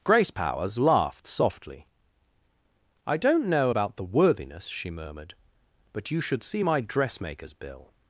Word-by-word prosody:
Grace 215 -5 +5
Powers 95 +5 -4
laughed 160 +5 +3
softly. - - -2 1.2
"I - - 0
don't 300 +5 +3
know 145 -7 +2
about 105 -4 0
the - - -9
worthiness," 90 - +1
she 90 - -7
murmured, 75 -2 -13 0.6
"but 105 +3 -8
you 165 +1 -1
should 135 -3 -2
see 210 0 -1
my 160 -7 +2
dressmaker's 135 +3 -4
bill!" 65 -2 -16
125 Hz, 140 wpm, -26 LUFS, -, 1.2 s, Grace